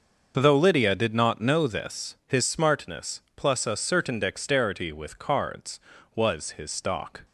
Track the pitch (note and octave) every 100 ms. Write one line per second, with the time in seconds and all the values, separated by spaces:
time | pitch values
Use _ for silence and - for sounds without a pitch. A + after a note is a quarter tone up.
0 | _ _ _ - C#3+ C#3+ F#3 D#3 G#2 F#2+
1 | A2+ A2+ A#2 - A#2 D#3+ D3 F2+ - -
2 | - - _ C3 - - D#3 C#3+ - D2+
3 | - - _ - D3 B2 - G#2 - F3+
4 | D3 A#2 G2 - - C#3 A2 F2+ F2 D2+
5 | D2+ - - C3+ E2+ - - - - -
6 | _ - A2 D#2+ - - D2+ - G2 E2+
7 | - - -